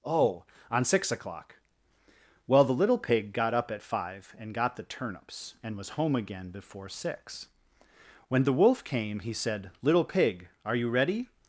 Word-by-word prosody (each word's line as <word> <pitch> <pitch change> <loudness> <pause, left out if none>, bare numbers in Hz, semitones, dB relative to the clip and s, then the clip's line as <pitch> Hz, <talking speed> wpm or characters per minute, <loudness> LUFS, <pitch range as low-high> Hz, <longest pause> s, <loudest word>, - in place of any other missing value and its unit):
"Oh, - - +2 0.3
on - - +1
six - - +3
o'clock." - - -8 0.9
Well, 135 +2 +8
the 135 - 0
little 205 - +3
Pig 110 - 0
got 115 +1 0
up 120 0 0
at 105 -1 -7
five, 95 +2 -7
and 110 -1 -12
got 125 +2 -1
the - - -10
turnips - - -10
and 110 -2 -8
was 100 0 -10
home 150 -2 0
again 95 -5 -7
before 100 +1 -14
six. 95 - -8 0.8
When 130 +1 +3
the 140 - +3
Wolf 245 - +5
came 105 -6 -4
he 115 +2 -7
said, 105 -4 -4
"Little 160 +5 +5
Pig, 90 - 0 0.2
are 115 +3 0
you 120 0 -1
ready?" 180 - +1
115 Hz, 170 wpm, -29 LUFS, 105-135 Hz, 0.9 s, Well